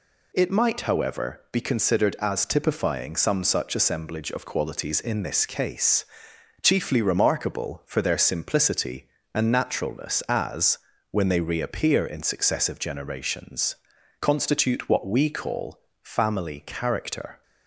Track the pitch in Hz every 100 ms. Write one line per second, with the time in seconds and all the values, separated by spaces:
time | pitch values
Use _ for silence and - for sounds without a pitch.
0 | _ _ _ - 180 196 233 - - 87
1 | 67 64 60 - _ 120 - 117 - 113
2 | 104 - 107 98 - 147 151 - 85 65
3 | 65 82 - 101 90 90 - 107 - 82
4 | 80 80 78 80 - 80 76 - 78 80
5 | - 107 90 - - - 131 - - -
6 | - - - - - _ - 190 - 127
7 | 101 90 117 156 107 - 55 85 _ 113
8 | 90 82 - 87 - 151 - 92 65 65
9 | _ _ _ - 113 123 127 - 67 55
10 | 50 - - 120 60 65 - - _ _
11 | _ 101 98 87 82 82 73 - 156 131
12 | 82 80 - - - 78 - 71 82 71
13 | 71 67 - - - - - - _ _
14 | _ _ - 147 - 143 127 123 - 90
15 | 95 117 151 147 - 50 50 - _ _
16 | - - 110 104 82 73 - - 123 113
17 | - - - - _ _